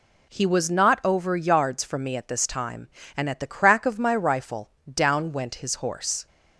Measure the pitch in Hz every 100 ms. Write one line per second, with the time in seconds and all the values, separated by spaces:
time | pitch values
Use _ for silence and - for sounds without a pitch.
0 | _ _ _ - 196 180 165 175 202 254
1 | 190 190 180 180 165 160 135 127 - 135
2 | 135 127 - 120 - 135 120 117 117 -
3 | - - 143 131 139 - 196 220 262 214
4 | 233 233 165 131 - 113 104 _ - 135
5 | 147 147 160 139 123 - 131 - 123 -
6 | - - - _ _